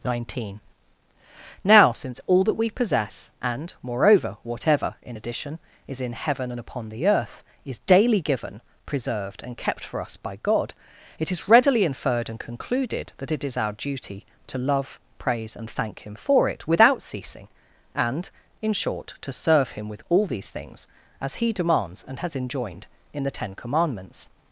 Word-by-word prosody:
Nineteen 120 -4 -4 1.0
Now, 210 - +9
since 125 +1 +1
all 185 +1 +5
that 215 - +2
we 225 0 -1
possess, 195 - 0
and, 125 +7 -4
moreover, 125 - +4
whatever, 120 +6 0
in 120 -2 -10
addition, 120 +8 -6 0.3
is 135 -1 -1
in 125 -2 -4
heaven 130 0 -3
and 120 - -6
upon 115 -1 -9
the 125 - -1
earth, 210 - +1 0.2
is 130 -7 -8
daily 205 - +6
given, 135 - -3 0.3
preserved, 110 -8 -3
and 125 0 -10
kept - - -3
for - - -6
us - - +2
by - - -9
God, - - +1 0.4
it 160 +3 +1
is 180 - 0
readily 240 +1 +8
inferred 125 -8 -1
and 115 - -9
concluded 240 - -4
that 135 +4 -5
it 155 - -2
is 140 -3 -1
our 105 -1 -1
duty 115 -4 -5 0.2
to 130 - -4
love, 135 +1 -2 0.2
praise, 115 -3 -2
and 115 -1 -9
thank 110 -1 -5
Him 105 - -13
for 275 - +3
it - - -7
without 225 +10 +7
ceasing, 100 -3 -1 0.5
and, 140 +10 -1 0.3
in 220 0 +1
short, 200 -1 -2
to 135 - -5
serve 135 +3 +5
Him 105 0 -8
with 105 -1 -11
all 185 +5 +4
these 100 - -5
things, - - -3 0.3
as 135 0 -2
He 235 -1 0
demands 165 - 0
and 130 0 -10
has 170 -4 -2
enjoined 125 -8 -5 0.3
in 145 -2 -4
the 140 - -2
Ten 95 -2 -1
Commandments. 125 - -2
130 Hz, 170 wpm, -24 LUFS, 115-170 Hz, 1.0 s, Now